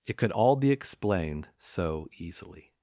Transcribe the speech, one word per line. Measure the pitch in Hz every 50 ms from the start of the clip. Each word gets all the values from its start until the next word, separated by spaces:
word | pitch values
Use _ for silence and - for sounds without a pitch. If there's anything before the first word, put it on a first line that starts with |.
| _
It | - 110
could | - 123 107
all | 98 104 110 127 143
be | 139 139 139
explained | 139 135 - - - _ - 104 101 90 82 78 76 76 76 - _
so | _ - - - - 87 80 78 78 78 - -
easily. | - 85 85 85 - 92 90 90 82 - _ _ _